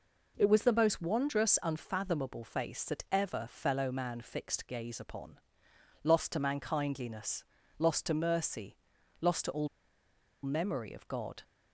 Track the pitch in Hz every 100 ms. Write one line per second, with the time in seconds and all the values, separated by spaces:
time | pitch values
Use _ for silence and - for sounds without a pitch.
0 | _ _ _ - 202 214 247 220 220 -
1 | 165 226 285 214 220 - 170 156 - 185
2 | 185 156 135 120 113 - 120 - - 151
3 | - 190 202 113 113 - 147 135 135 127
4 | 127 120 - 143 - - - 120 117 -
5 | 113 104 71 - _ _ _ - - _
6 | 151 160 - 156 139 139 - 151 143 135
7 | 120 110 - - - _ _ - 165 -
8 | - 156 165 170 - - 98 - _ _
9 | _ _ 175 170 - 151 151 _ _ _
10 | _ _ _ _ 139 151 196 143 110 110
11 | - 123 107 - - _ _